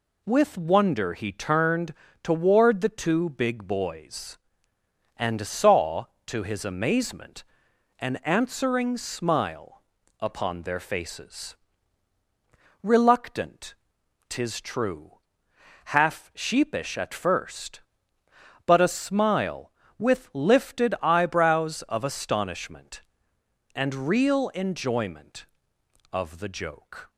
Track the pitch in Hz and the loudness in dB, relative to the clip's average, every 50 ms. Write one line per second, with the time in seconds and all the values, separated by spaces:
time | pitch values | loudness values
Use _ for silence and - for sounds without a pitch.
0 | _ _ _ _ _ 202 233 285 302 - - 185 165 160 185 202 202 190 139 110 | _ _ _ _ _ 0 2 2 2 2 -2 -8 0 4 6 6 6 4 2 0
1 | 98 87 85 - 113 101 95 - - - 156 160 160 160 165 170 170 156 151 _ | 0 -2 -4 -4 -6 -8 -6 -8 -2 0 2 2 4 2 0 -2 -4 -6 -10 _
2 | - _ _ _ - - 165 165 170 185 202 214 226 233 233 185 190 214 - - | -20 _ _ _ -2 -2 0 2 4 6 6 8 8 6 4 2 -2 -4 -4 -2
3 | - 165 160 165 175 170 135 - 123 117 120 117 101 90 101 98 95 87 80 80 | 0 0 2 2 0 -2 -2 -2 -2 -2 -2 -6 -6 -4 -2 -2 -2 -4 -4 -10
4 | 76 - - - - - - _ _ _ _ _ _ _ _ _ _ _ _ _ | -18 -16 -16 -16 -14 -16 -18 _ _ _ _ _ _ _ _ _ _ _ _ _
5 | _ _ _ - 117 117 113 104 104 - - - - 214 196 120 80 80 80 92 | _ _ _ -4 -2 -2 -2 -2 -6 -8 -4 4 6 6 8 6 4 0 -4 -6
6 | 117 _ _ _ _ - - 113 95 101 107 98 - 101 92 90 107 139 220 254 | -8 _ _ _ _ -8 -8 -6 -6 -6 -8 -6 -6 -8 -6 -4 -2 0 0 -2
7 | 240 - - - - - _ - - _ _ _ _ _ _ _ _ _ _ _ | -2 -6 -10 -14 -18 -18 _ -20 -20 _ _ _ _ _ _ _ _ _ _ _
8 | 123 131 127 - - 147 170 220 254 254 - - 269 262 254 247 247 247 247 233 | -6 -6 -6 -4 -2 -2 0 0 0 -2 -4 -4 -2 0 0 0 -2 -2 -4 -6
9 | - - - - 175 170 160 135 107 87 78 76 78 - - _ _ _ _ _ | -8 -12 -10 -4 0 0 2 2 0 -2 -6 -12 -18 -20 -20 _ _ _ _ _
10 | _ _ _ _ 110 107 - - 107 92 87 87 80 90 90 90 - - 104 90 | _ _ _ _ -6 -6 -4 -2 -4 -4 -4 -4 -6 -6 -6 -6 -6 -6 -6 -6
11 | 85 - - - 73 - - - - - - _ _ _ _ _ _ _ _ _ | -6 -8 -14 -16 -16 -18 -16 -16 -16 -16 -18 _ _ _ _ _ _ _ _ _
12 | _ _ _ _ _ _ _ _ _ _ _ _ _ _ _ _ - 196 233 226 | _ _ _ _ _ _ _ _ _ _ _ _ _ _ _ _ 0 4 4 6
13 | 233 233 240 240 - - _ - 90 73 - _ - - - _ _ _ _ _ | 6 6 4 4 0 -10 _ -8 -8 -8 -10 _ -20 -20 -20 _ _ _ _ _
14 | _ _ _ _ _ _ - - 120 117 - - - - - 131 117 101 85 73 | _ _ _ _ _ _ -6 -6 -4 -4 -6 -10 -12 -8 -4 -4 -4 -4 -4 -8
15 | 73 - _ _ _ _ _ _ _ _ _ _ _ - - - _ - - 147 | -14 -20 _ _ _ _ _ _ _ _ _ _ _ -20 -20 -20 _ 2 4 4
16 | 151 160 - - - _ _ - - - 214 262 302 - - 90 80 - - - | 4 4 0 -6 -20 _ _ -8 -6 0 2 2 0 0 -2 -8 -6 -6 -6 -6
17 | 92 - - - - 175 185 131 - - - - - - - - _ _ _ _ | -6 -6 -8 -2 0 2 2 2 -2 -6 -14 -14 -14 -16 -16 -20 _ _ _ _
18 | _ _ _ _ _ _ _ - - - - _ _ - 175 175 180 175 - - | _ _ _ _ _ _ _ -20 -20 -20 -20 _ _ 6 6 6 6 2 2 -6
19 | - - 196 202 214 214 202 147 104 85 73 67 71 _ _ _ _ _ _ - | -8 -4 0 2 2 4 2 2 0 -2 -4 -8 -14 _ _ _ _ _ _ -4
20 | 208 247 262 254 - _ - 139 139 185 247 269 - - - - 240 240 190 - | 0 0 0 0 -2 _ -8 -2 4 4 4 4 4 -2 -2 -2 0 0 0 0
21 | - 156 170 175 175 170 - 170 165 165 160 160 160 156 156 - - - 110 113 | 2 2 4 4 2 2 4 4 4 4 4 2 0 -4 -8 -12 -8 -6 -4 -4
22 | 117 139 - - - - 123 107 101 95 - - - - 82 71 69 _ - - | -2 -4 -6 -8 -4 -2 0 0 0 -2 -6 -10 -10 -14 -14 -18 -18 _ -20 -20
23 | _ _ _ _ _ _ _ _ _ _ _ _ _ _ _ 131 135 139 131 135 | _ _ _ _ _ _ _ _ _ _ _ _ _ _ _ -2 -2 -2 -2 -4
24 | 131 147 196 240 262 277 277 277 262 - - 180 190 190 175 - - 131 117 120 | -2 0 2 2 2 2 2 0 -2 -4 -6 -4 -4 -4 -4 -4 -2 -2 0 0
25 | 110 95 80 73 71 _ _ - - _ _ _ _ _ _ _ _ _ _ _ | -2 -4 -6 -12 -20 _ _ -20 -20 _ _ _ _ _ _ _ _ _ _ _
26 | _ _ - 92 92 80 85 82 101 101 98 - 95 80 71 - _ _ - - | _ _ -6 -6 -6 -6 -10 -12 -12 -10 -8 -8 -10 -10 -10 -14 _ _ -18 -18
27 | - _ _ | -18 _ _